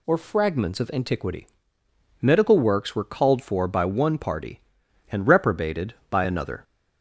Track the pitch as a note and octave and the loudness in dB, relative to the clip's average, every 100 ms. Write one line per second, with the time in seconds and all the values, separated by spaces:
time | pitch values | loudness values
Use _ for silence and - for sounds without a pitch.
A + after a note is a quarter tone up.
0 | - E3 - G#3 G#3 D3 F2+ F#2+ A#2 C3 | -2 -4 -2 0 0 0 -2 -4 -4 -4
1 | B2 B2 F#2+ D#2+ - _ _ _ _ _ | -4 -4 -4 -8 -14 _ _ _ _ _
2 | _ _ A#2+ E3+ G#3+ G3+ A2+ G2+ - A2 | _ _ 2 4 6 4 4 0 -2 -8
3 | G2 - C3+ C3 - F#2+ F#2 F#2+ F2+ G2+ | -8 0 2 2 0 -2 0 0 0 0
4 | D#3 D#3 - D#2+ A#1+ - _ _ _ _ | -2 -2 -4 -6 -8 -16 _ _ _ _
5 | _ G#2 G2+ F#3 A#2+ E2+ D#2+ D#2+ G2+ - | _ -2 4 4 4 -2 -4 -4 -8 -12
6 | _ F#2+ F#2 F2 C2+ - - _ _ _ | _ -2 0 -2 -4 -10 -14 _ _ _